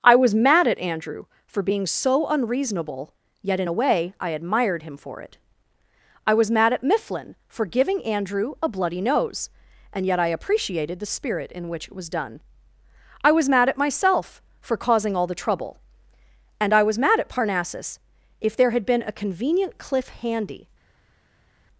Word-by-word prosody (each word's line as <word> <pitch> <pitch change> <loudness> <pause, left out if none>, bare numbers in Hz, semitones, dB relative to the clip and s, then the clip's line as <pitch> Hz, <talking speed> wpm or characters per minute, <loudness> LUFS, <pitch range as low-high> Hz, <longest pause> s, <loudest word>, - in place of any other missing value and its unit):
I 240 0 +11
was 250 -3 +5
mad 280 +11 +6
at - - +1
Andrew 165 -4 -6 0.2
for 200 - -3
being 200 +1 -1
so 265 - +2
unreasonable, 225 - -3 0.3
yet 195 -1 -1
in 185 -2 -1
a 170 - -2
way 180 -6 +1
I 175 - -4
admired 175 +2 -1
him 150 -3 -11
for - - -13
it; - - -16 0.9
I 215 - +5
was 225 0 +3
mad 225 0 +5
at 250 - -2
Mifflin 430 +8 -1
for 220 - -3
giving 265 - 0
Andrew 205 +3 -2
a - - +2
bloody 180 -3 -3
nose, 295 - 0 0.4
and 190 -2 -4
yet 185 -1 +1
I 170 -1 +2
appreciated 175 - -2
the 210 -1 -4
spirit 255 - -5
in 175 -1 -9
which 165 -2 -7
it - - -21
was 180 -3 -9
done. - - -6 0.9
I 300 - +8
was 315 -4 +3
mad 250 -1 +6
at 270 - +2
myself 290 +7 +1 0.2
for 230 - -2
causing 215 -5 +1
all 180 0 +1
the 180 - -6
trouble, - - -4 0.8
and 210 0 +3
I 215 - +8
was 215 +1 +1
mad 440 - +4
at - - -2
Parnassus. 195 -8 -3 0.4
If 220 0 -2
there 250 -2 +5
had 240 -4 -1
been 240 -2 +2
a 210 - -9
convenient 260 - -1
cliff 260 -2 -3
handy 230 -3 -6
215 Hz, 175 wpm, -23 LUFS, 180-255 Hz, 0.9 s, I